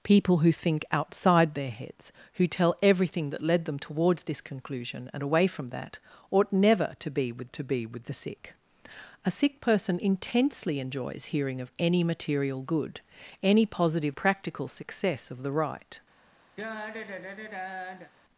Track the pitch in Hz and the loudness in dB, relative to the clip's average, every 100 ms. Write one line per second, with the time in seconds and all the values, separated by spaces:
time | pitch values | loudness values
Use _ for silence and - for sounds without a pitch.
0 | - 202 196 175 165 160 175 156 - 147 | 6 6 6 4 4 2 0 -2 0 -2
1 | 156 - 190 175 165 151 135 113 127 - | -2 2 6 6 4 0 -8 -10 -14 -14
2 | - - - - 180 - 170 - 196 185 | -20 -20 -18 0 0 4 2 4 4 4
3 | 185 180 143 143 156 170 160 143 - 151 | 2 -2 -6 -4 0 0 0 -8 -6 2
4 | 170 170 - 147 - 131 - 131 120 131 | 2 2 -2 -8 -8 -12 -8 -8 -8 -10
5 | 123 139 139 160 185 - 127 131 135 - | -10 -8 0 2 2 -2 -8 -10 -10 -16
6 | _ - _ 196 202 190 202 214 165 - | _ -20 _ 2 2 4 4 4 0 -4
7 | 156 143 127 117 120 - 135 131 113 127 | -4 -2 -2 -4 -10 -10 -2 -2 -2 -8
8 | 120 135 - - - - _ _ - - | -8 -8 -8 -12 -18 -20 _ _ -20 -20
9 | - - 190 - 285 _ - 208 - 175 | -20 -6 -4 0 0 _ 2 2 2 0
10 | 196 190 - 240 277 - - 143 131 135 | 0 0 0 2 2 0 -4 -2 -4 -6
11 | 135 135 - 151 139 131 127 - 170 180 | -6 -8 -4 -2 -2 -4 -10 0 2 4
12 | 170 165 - 143 139 131 135 160 - - | 2 0 0 0 0 -4 -2 -2 -2 -8
13 | _ - - - 190 214 220 - 170 160 | _ -20 -20 -2 4 6 4 2 2 2
14 | 147 135 196 190 - - 131 - - - | -2 2 0 0 -6 -8 -8 -8 -12 -4
15 | 190 135 - 127 135 147 147 - _ - | -2 -2 -8 -8 -4 -2 -2 -6 _ -18
16 | _ _ _ _ _ - 220 214 214 220 | _ _ _ _ _ -12 -10 -8 -10 -10
17 | 202 185 185 196 214 196 185 185 185 185 | -12 -12 -12 -14 -12 -10 -10 -10 -12 -14
18 | 147 _ _ | -18 _ _